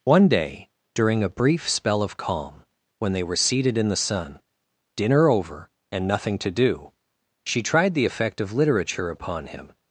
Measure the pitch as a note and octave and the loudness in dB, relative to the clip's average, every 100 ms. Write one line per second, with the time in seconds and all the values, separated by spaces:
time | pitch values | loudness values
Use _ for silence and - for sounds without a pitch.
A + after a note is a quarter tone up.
0 | - E3+ G3 G#2 D2+ - - _ _ - | 6 6 8 6 0 -8 -20 _ _ 0
1 | A2 A2 G2 - B2+ E3 - - A#2 G#2 | 2 2 0 2 0 2 -2 -2 0 0
2 | G2+ - - F2 D2 - _ _ _ _ | -2 -6 -6 -6 -6 -16 _ _ _ _
3 | G#2 F#2 F2 F2 - B2+ C3 A2+ G#2+ F#2+ | -2 -2 -2 -2 0 0 0 0 0 -2
4 | - G2 D2+ D2 _ _ _ _ _ - | -2 -4 -6 -14 _ _ _ _ _ -4
5 | G#2 C#3 D#3+ A2 D#2+ D2+ - _ _ G2 | 2 4 4 2 -2 -12 -16 _ _ -4
6 | F#2+ G2+ - G2 G2+ F2+ B2 D#2+ - _ | -2 0 -2 -2 -2 0 0 0 -10 _
7 | _ _ _ _ - B2 G#2+ D#3+ F#3+ D#3 | _ _ _ _ -6 -4 0 2 2 0
8 | A2 - A2+ - G2 A#2 D3+ A2+ E2+ - | -2 0 -4 -2 -4 0 2 2 -2 -4
9 | F2 D#2+ - E2 C#2+ - - _ _ | -6 -6 -6 -8 -8 -16 -18 _ _